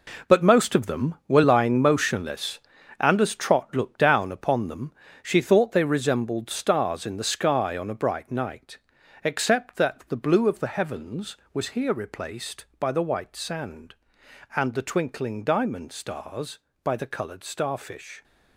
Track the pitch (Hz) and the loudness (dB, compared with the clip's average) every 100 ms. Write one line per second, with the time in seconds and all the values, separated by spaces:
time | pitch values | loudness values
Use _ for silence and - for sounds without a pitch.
0 | - - - 185 180 240 - 156 110 80 | -18 -18 4 6 8 6 6 0 0 -2
1 | 135 - - 135 147 120 117 123 143 147 | -4 -4 2 4 6 6 4 4 4 2
2 | - 104 82 73 - - _ _ - - | 0 -2 -6 -8 -10 -12 _ _ -20 0
3 | 139 202 202 - - 143 - 131 110 - | 2 4 0 -2 2 2 2 -4 -4 2
4 | 147 135 95 90 - 127 92 78 143 _ | 4 4 0 -4 -2 0 -2 -8 -10 _
5 | - - - 175 156 196 233 180 151 147 | -20 -18 0 0 6 4 6 0 0 0
6 | 127 123 117 117 113 - - 170 101 85 | 0 0 -2 -6 -6 -4 0 2 0 -2
7 | 107 98 110 - 160 139 95 87 98 110 | -6 -6 -6 -2 0 2 0 -4 -6 -2
8 | 127 82 - 123 120 - _ - _ _ | -2 -2 -6 -6 -6 -8 _ -20 _ _
9 | _ - 160 143 - 240 247 - 143 - | _ -6 -6 -2 2 2 0 -2 -2 -2
10 | - 123 147 180 226 - 127 - 165 98 | -10 -6 2 4 4 0 -6 -4 -4 -6
11 | 80 135 208 - _ 135 - 233 269 135 | -8 -10 -10 -16 _ -8 -6 -4 -2 -4
12 | 104 - 82 113 - - - _ 135 143 | -6 -8 -10 -10 -12 -14 -20 _ -2 0
13 | 170 107 92 - - 165 120 80 80 - | -2 -4 -6 -12 -8 -6 -8 -12 -20 -20
14 | _ _ _ - - - 131 123 - 180 | _ _ _ -20 -8 -2 -2 -2 -2 -2
15 | 151 - 127 104 104 175 240 95 80 - | -2 -6 -6 -4 0 0 0 -6 -10 -12
16 | - 73 - 104 147 - _ _ - 120 | -10 -12 -10 -10 -10 -14 _ _ -4 -4
17 | 131 - 87 95 - - 147 139 - - | -6 -8 -8 -10 -14 -6 -4 -4 -10 -16
18 | - - _ _ _ | -16 -20 _ _ _